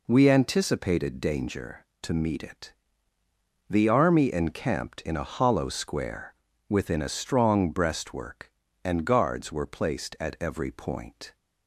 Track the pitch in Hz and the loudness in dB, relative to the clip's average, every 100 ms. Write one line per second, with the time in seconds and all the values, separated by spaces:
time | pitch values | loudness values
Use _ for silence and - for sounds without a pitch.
0 | - 123 139 135 123 190 190 123 98 85 | 4 6 8 6 4 0 0 -2 0 0
1 | 71 64 80 73 62 - 60 - _ _ | 0 -2 -2 -2 -4 -8 -12 -16 _ _
2 | - 82 80 73 - - - _ _ _ | -4 -2 -2 -4 -10 -16 -20 _ _ _
3 | _ _ _ _ _ _ _ 104 107 120 | _ _ _ _ _ _ _ 4 4 6
4 | 175 165 135 87 82 - 135 80 58 - | 6 6 4 2 -2 -2 -2 -2 -4 -10
5 | - 78 69 - 127 98 67 - - 73 | -6 -4 -6 0 2 2 -2 -6 -6 -6
6 | 62 55 - _ _ _ _ 101 - 82 | -6 -8 -14 _ _ _ _ 0 0 -2
7 | 69 - - 131 117 104 87 - 82 76 | -2 -6 -2 2 4 4 2 2 0 0
8 | - 69 58 - - _ _ _ 92 85 | -8 -10 -12 -16 -20 _ _ _ -2 -2
9 | 80 123 78 62 - 73 71 - 90 69 | 2 2 2 -2 -6 -6 -6 -4 -4 -4
10 | - - 78 - 82 76 67 - - 64 | -8 -8 -8 -6 -8 -4 -8 -6 -8 -8
11 | 57 _ - _ _ _ | -10 _ -20 _ _ _